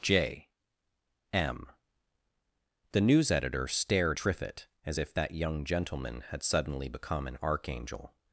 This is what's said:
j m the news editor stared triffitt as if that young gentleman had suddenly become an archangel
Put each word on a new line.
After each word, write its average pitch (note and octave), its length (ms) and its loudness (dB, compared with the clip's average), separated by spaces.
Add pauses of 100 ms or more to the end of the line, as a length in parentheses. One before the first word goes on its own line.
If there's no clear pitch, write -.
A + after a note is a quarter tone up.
j D#2+ 480 2 (800)
m D2+ 360 0 (1200)
the G2+ 100 4
news C3+ 280 6
editor C2 380 0
stared F2 500 2
triffitt - 500 -4 (180)
as D2+ 140 -4
if D2+ 160 -2
that D#2+ 220 -2
young D#2+ 300 -2
gentleman C#2 680 -2
had C#2+ 120 -6
suddenly C#2 460 -2
become C#2 400 -4
an B1+ 140 -10
archangel C2+ 720 -4 (200)